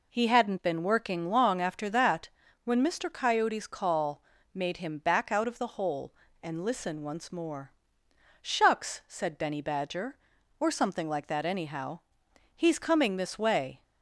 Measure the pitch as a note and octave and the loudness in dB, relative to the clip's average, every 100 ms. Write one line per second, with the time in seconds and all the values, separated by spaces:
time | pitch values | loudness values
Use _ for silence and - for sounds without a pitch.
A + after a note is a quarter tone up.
0 | _ A#3+ A#3 A#3+ G3+ F#3+ F3+ E3 F3 A3 | _ -2 4 6 4 0 0 0 0 0
1 | - F3 E3+ A3+ A#3 F3+ F3+ - G#3 A3+ | 0 -4 0 4 4 2 -2 -4 -2 2
2 | B3 D#3+ - _ _ _ - A#3+ D4 - | 2 2 -6 _ _ _ -2 2 2 0
3 | E4+ - B3+ A3+ A3 G#3+ - - F#3+ D#3+ | -8 -2 0 2 0 -4 -10 -4 0 2
4 | D3+ C#3+ _ _ _ F#3+ F3+ F3 F3 D3+ | 0 -4 _ _ _ -6 -4 -4 -8 -2
5 | E3+ F3+ - G#3 A3+ A#3 A3+ - F#3+ C#3 | 2 2 2 -2 -2 -4 -8 -2 -4 -4
6 | B2 _ _ _ E3+ E3 G3 B3+ F3+ D#3 | -8 _ _ _ -8 -4 -4 -4 -6 -6
7 | D3 D#3+ - F3 E3 C#3+ C#3 _ _ _ | -8 -8 -10 -8 -8 -8 -12 _ _ _
8 | _ _ _ _ - - G#4 B3 - - | _ _ _ _ -6 4 6 4 -4 -10
9 | _ - F#3 D3 D3+ D3 D3 D3 D3 F3 | _ -6 -6 -2 -4 -2 -2 -2 -2 -4
10 | A#3+ - _ _ _ _ D#4 - A3+ F3+ | -6 -10 _ _ _ _ -2 2 0 0
11 | D#3+ D3 - D3+ D#3+ G3 D#3 D3 C3+ E3 | -4 -4 -2 -2 -2 -4 -6 -6 -8 -10
12 | _ _ _ _ _ _ E4+ D#4 - D#4+ | _ _ _ _ _ _ 2 2 2 4
13 | A#3+ F#3 F#3 - A3 F#3 C3 C3+ _ _ | 4 0 -4 0 2 2 -2 -10 _ _